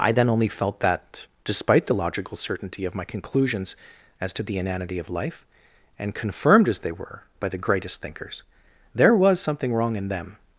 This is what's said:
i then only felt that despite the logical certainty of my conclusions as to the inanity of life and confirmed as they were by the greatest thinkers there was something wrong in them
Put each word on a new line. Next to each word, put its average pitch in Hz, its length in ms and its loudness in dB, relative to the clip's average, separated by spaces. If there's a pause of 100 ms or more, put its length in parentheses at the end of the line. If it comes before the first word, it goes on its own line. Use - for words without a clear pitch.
i 107 100 2
then 120 180 4
only 113 180 2
felt - 320 -4
that - 480 -2 (180)
despite 110 400 2
the - 80 0
logical 92 420 -4
certainty 95 500 -8
of 90 100 -6
my 92 100 -6
conclusions 110 720 -2 (440)
as 92 140 -4
to 110 100 -6
the 98 140 -4
inanity 92 400 -4
of 85 140 -8
life 92 320 -6 (560)
and 104 160 -6
confirmed 160 520 4
as 107 120 0
they 85 120 -4
were 87 300 -12 (200)
by 98 80 -2
the 92 80 -6
greatest 92 440 -2
thinkers - 400 -12 (540)
there 160 200 6
was 190 260 4
something 143 340 -2
wrong 117 220 0
in 98 140 -4
them 92 280 -6 (220)